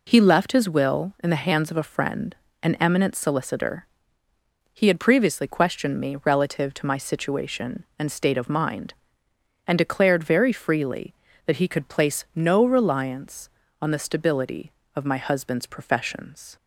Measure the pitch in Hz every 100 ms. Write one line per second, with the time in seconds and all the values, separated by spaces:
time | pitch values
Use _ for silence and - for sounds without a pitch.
0 | - 240 196 165 - 262 202 151 135 143
1 | 175 - 175 156 156 156 156 160 151 -
2 | 143 - - - _ _ 165 - 170 180
3 | 190 - - 139 - - - - _ _
4 | _ _ _ _ _ _ _ _ 208 175
5 | - 262 190 - 139 - 175 - 147 135
6 | 135 143 151 139 143 - 139 - 143 135
7 | - 143 - 139 151 - 123 - - -
8 | 151 - 147 131 123 151 160 101 - -
9 | _ _ _ _ _ _ - 175 165 -
10 | 190 175 160 165 254 - - 156 135 -
11 | - _ _ _ - 156 180 165 139 -
12 | 151 - - 165 165 196 247 254 202 135
13 | 131 131 - - - _ _ _ 151 147
14 | - 160 160 139 131 - - _ _ -
15 | 139 135 - 143 - 123 - - - 120
16 | - - - 139 - -